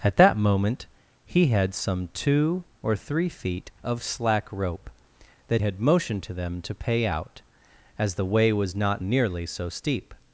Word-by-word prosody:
At 100 -1 +2
that - - +9
moment 105 +2 +1 0.4
he 175 -1 +4
had 95 -6 +2
some 90 -2 -2
two 155 +5 +2 0.2
or 110 - +1
three 160 - -1
feet 90 - -6
of 120 -1 -3
slack 110 -4 0
rope, 95 -4 -5 0.6
that 115 -2 +2
had 100 -2 -2
motioned 125 - +2
to - - -8
them 90 0 -5
to 105 - -6
pay 115 +2 0
out, 80 -6 -4 0.6
as 105 -4 -1
the 95 - -1
way 110 +3 +4
was 100 -2 -1
not 100 -2 0
nearly 95 -4 0
so 85 0 -6
steep. - - -4
105 Hz, 170 wpm, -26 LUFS, 95-115 Hz, 0.6 s, that